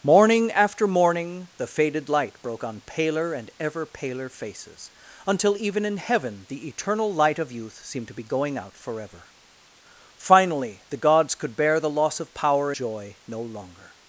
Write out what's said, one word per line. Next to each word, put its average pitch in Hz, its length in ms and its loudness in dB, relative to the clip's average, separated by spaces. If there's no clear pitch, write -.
Morning 220 480 6
after 208 360 4
morning 175 680 2
the 123 100 -4
faded 151 420 0
light 143 320 -2
broke 117 220 -8
on 110 180 -10
paler 160 520 -4
and 117 260 -10
ever 156 260 -6
paler 131 440 -8
faces, - 640 -14
until 202 320 2
even 208 260 -2
in 208 120 -4
heaven 127 520 -4
the 135 180 -10
eternal 214 460 -4
light 151 240 4
of 151 140 -6
youth 113 320 -12
seemed 120 240 -8
to - 80 -18
be 117 80 -12
going 135 340 -4
out 98 180 -12
forever. 107 520 -12
Finally 156 720 4
the 143 80 -6
gods 156 380 4
could 123 200 -10
bear 151 240 2
the 156 80 -2
loss 147 320 0
of 156 140 -10
power 143 380 0
joy 110 540 -8
no 113 160 -8
longer. 104 540 -14